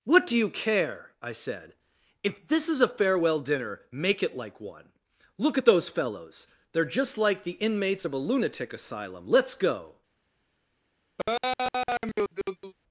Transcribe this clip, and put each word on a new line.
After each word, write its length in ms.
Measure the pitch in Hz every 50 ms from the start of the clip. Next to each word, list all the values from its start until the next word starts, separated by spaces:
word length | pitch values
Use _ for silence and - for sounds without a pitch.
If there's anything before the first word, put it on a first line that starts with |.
| _
"What 240 | 214 311 359 359
do 80 | - 233
you 120 | 233 226 185
care!" 640 | - - - 220 220 196 165 131 104 85 - - _ _
I 100 | - 120
said, 440 | 113 - - 135 107 90 80 78 - _ _ _ _ _ _ _ _ _ -
"If 240 | 202 - - _
this 200 | - 302 320 -
is 140 | 330 320 262
a 60 | 247
farewell 520 | - - - 202 190 190 180 165 165 156 151
dinner, 460 | 135 131 147 135 120 107 101 - - _
make 300 | - 139 165 190 208 -
it 140 | 190 160 -
like 240 | 127 113 104 - -
one. 320 | 107 98 82 78 73 - _ _ _ _ _ _ _ _ _ -
Look 200 | 220 302 233
at 100 | 269 254
those 240 | 240 202 175 - -
fellows; 580 | - 170 143 120 104 87 82 80 - - - _ _ _ _ _
they're 120 | - 160 165
just 340 | 143 - 240 277 - - 214
like 260 | 214 208 196 - -
the 140 | 175 180 -
inmates 480 | 214 226 220 202 196 190 196 190 -
of 80 | 165
a 60 | 139 135
lunatic 540 | 135 180 262 269 202 147 - - 127 -
asylum. 540 | - 110 - - 123 107 104 95 92 90 90
Let's 280 | 104 143 - - - -
go." 420 | - 185 165 123 98 85 78 - _ _ _ _ _ _ _ _ _ _ _ _ _ _ _ _ _ _ _ _ _ _ _ _ - - 220 233 240 - 254 254 - 254 254 - 254 247 - 240 240 - 220 - - 208 - 165 196 - 196 190 _ - 196 190 _ _ _